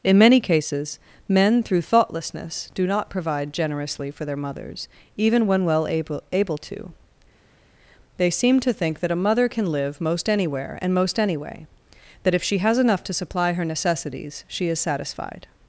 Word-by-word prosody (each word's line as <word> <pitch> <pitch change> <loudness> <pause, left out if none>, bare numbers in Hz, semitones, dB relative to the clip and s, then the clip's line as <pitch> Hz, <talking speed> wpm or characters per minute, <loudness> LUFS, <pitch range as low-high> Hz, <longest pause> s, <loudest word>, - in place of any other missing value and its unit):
In 190 0 +6
many 235 +5 +9
cases 150 - -1 0.3
men 200 +5 +5
through 180 -5 0
thoughtlessness 165 -6 0
do 185 -1 0
not 205 +2 -2
provide 150 -6 -4
generously 145 -3 -3
for 155 +2 -9
their 145 -1 -4
mothers 140 -1 -8 0.3
even 220 +2 +3
when 190 -2 +2
well 160 -2 +1
able 160 -2 -3
able 185 -5 0
to. 150 - -12 1.3
They 180 -1 +3
seem 250 +9 +4
to 250 -1 0
think 160 -6 -3
that 175 -1 -2
a 170 +1 -1
mother 225 +5 +3
can 215 -8 -2
live 140 0 -3
most 170 +4 -1
anywhere, 165 -10 -1
and 185 0 0
most 185 +3 +1
anyway; 160 -5 -3 0.5
that 185 -1 +2
if 180 - 0
she 200 - +1
has 220 +5 +2
enough 230 -7 +3
to 190 - -5
supply 175 0 -1
her 175 0 -2
necessities 160 -3 -3
she 180 - -3
is 165 -1 -1
satisfied. 145 -4 -5
175 Hz, 170 wpm, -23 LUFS, 155-200 Hz, 1.3 s, many